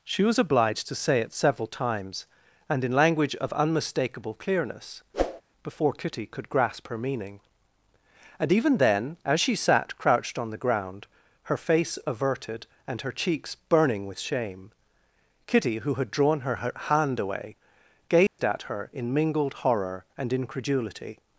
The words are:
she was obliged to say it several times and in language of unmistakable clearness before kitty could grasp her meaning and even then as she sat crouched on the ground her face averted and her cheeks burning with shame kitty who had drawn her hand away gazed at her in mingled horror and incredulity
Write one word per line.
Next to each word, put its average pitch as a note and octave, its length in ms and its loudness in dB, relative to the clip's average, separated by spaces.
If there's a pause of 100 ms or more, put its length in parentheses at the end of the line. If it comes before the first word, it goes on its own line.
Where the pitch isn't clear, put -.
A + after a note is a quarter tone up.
she - 200 0
was A3+ 160 4
obliged A#2+ 480 2
to C3 80 -8
say C3+ 240 2
it A2+ 140 -2
several C3+ 340 2
times G#2 580 -6 (440)
and C3 140 0
in B2+ 100 0
language D3+ 420 4
of - 180 -4
unmistakable C#3 800 -2
clearness - 720 -4 (600)
before D3 300 0
kitty - 340 -8
could - 220 -12
grasp B2 400 0
her A#2 80 -8
meaning A2 440 -6 (1000)
and D3+ 120 0
even A#3 260 4
then A#2+ 480 2
as D3+ 140 2
she A3+ 180 0
sat - 440 2
crouched - 400 2
on A#2 120 -4
the G#2+ 80 -10
ground G2+ 480 -2 (380)
her C#3 140 -2
face E3 480 0
averted A#2+ 600 -4 (200)
and B2+ 160 -8
her C3 100 -6
cheeks - 440 -4 (120)
burning C3 380 4
with G2 140 -10
shame F#2+ 500 -6 (760)
kitty A#2+ 320 2
who C3 160 -2
had B2 160 -4
drawn C#3+ 300 2
her A#2+ 360 -4
hand D3 440 0
away G2 360 -6 (520)
gazed F3 360 4
at G#2+ 180 0
her G#2 300 -8
in A#2+ 200 -4
mingled D3+ 420 0
horror F#2+ 500 0 (120)
and A#2+ 160 -4
incredulity A#2+ 880 -4 (180)